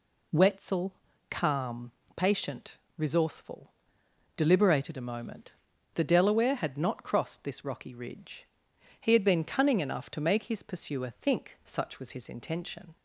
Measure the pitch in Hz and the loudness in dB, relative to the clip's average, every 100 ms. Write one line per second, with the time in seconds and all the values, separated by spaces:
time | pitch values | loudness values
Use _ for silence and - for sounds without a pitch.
0 | _ _ _ 156 190 - - 185 190 _ | _ _ _ 4 4 4 -4 -2 -4 _
1 | _ _ _ - 160 139 127 120 120 _ | _ _ _ -2 0 0 -2 -6 -10 _
2 | _ - 190 202 - 127 - - _ - | _ -2 0 0 -2 -8 -12 -20 _ -4
3 | 151 160 160 - - - - _ _ _ | 0 2 0 -4 -14 -16 -18 _ _ _
4 | _ _ _ - 156 180 202 147 - 135 | _ _ _ 0 4 6 6 4 0 -8
5 | 123 120 117 - - _ _ _ _ - | -6 -6 -8 -12 -18 _ _ _ _ -4
6 | 156 175 196 214 240 277 151 135 175 - | 4 4 4 2 2 0 -4 0 -2 -2
7 | - 202 131 - 143 - 143 123 127 120 | 0 0 0 -8 -8 -8 -8 -8 -10 -10
8 | 120 - - - - _ _ _ _ _ | -10 -10 -16 -18 -20 _ _ _ _ _
9 | - 226 190 170 160 - 285 226 135 131 | 4 6 6 2 2 2 4 2 0 -4
10 | - - 156 214 - 226 - 175 - 139 | -6 -2 2 0 0 -8 -6 -8 -4 -4
11 | 127 - - 220 - - - - - - | -4 -2 0 0 -4 -20 -6 -6 -6 -8
12 | 127 135 - 123 - 165 165 - - - | -10 -10 -10 -10 -6 -6 -6 -12 -14 -20